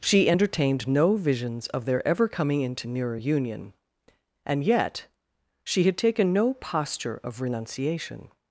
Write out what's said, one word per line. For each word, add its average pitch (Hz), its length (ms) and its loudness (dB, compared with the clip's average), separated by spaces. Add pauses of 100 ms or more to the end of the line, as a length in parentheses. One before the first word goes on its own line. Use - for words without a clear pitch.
She 196 280 6
entertained 143 580 2
no 160 300 4
visions 120 500 -2
of 127 160 -4
their 127 240 0
ever 180 180 2
coming 143 360 0
into 123 260 -4
nearer 120 300 -2
union, 113 580 -2 (720)
and 143 180 0
yet 175 440 0 (580)
she 180 200 2
had 185 120 4
taken 220 380 2
no 226 180 2
posture 147 680 -6
of 120 180 -8
renunciation. 127 880 -6 (220)